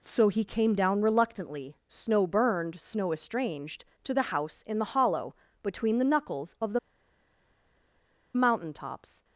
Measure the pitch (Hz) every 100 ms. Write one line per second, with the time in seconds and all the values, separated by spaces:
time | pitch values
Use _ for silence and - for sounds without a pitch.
0 | - - 208 208 214 226 226 196 190 202
1 | 214 220 226 - 175 147 135 - _ -
2 | 226 214 180 196 247 180 165 175 - 220
3 | 190 160 - 233 247 147 151 - - _
4 | - 262 254 151 151 - - 214 214 269
5 | 247 151 110 - _ _ 202 - 226 233
6 | 262 302 294 143 156 - 220 226 _ _
7 | _ _ _ _ _ _ _ _ _ _
8 | _ _ _ 247 247 233 165 147 135 127
9 | - - _